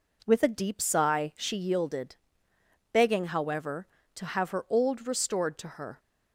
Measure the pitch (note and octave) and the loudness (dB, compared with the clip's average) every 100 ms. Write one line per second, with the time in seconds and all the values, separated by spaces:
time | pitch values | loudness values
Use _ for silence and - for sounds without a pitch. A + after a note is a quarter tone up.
0 | _ _ - A3+ C#4+ A3 F#3+ - - E3+ | _ _ 2 4 4 2 -4 -2 0 4
1 | D3+ D3+ D3+ - - G#3 F#3 F3+ D#3+ C#3 | 4 2 -2 -6 -6 -4 0 0 0 -4
2 | B2+ - _ _ _ _ _ _ _ A3 | -8 -14 _ _ _ _ _ _ _ 2
3 | A#3 G#3 F3 E3 D3+ D#3 D3+ D3 - _ | 4 2 0 -2 -2 -2 -4 -8 -10 _
4 | _ - E3+ G3 F#3 F#3 - A3+ B3+ A#3+ | _ -14 -6 -4 -2 -4 0 2 2 0
5 | A#3+ B3 - G3 E3 - E3 - C3+ - | -4 -2 0 0 -2 -4 -14 -12 -12 -14
6 | _ _ _ | _ _ _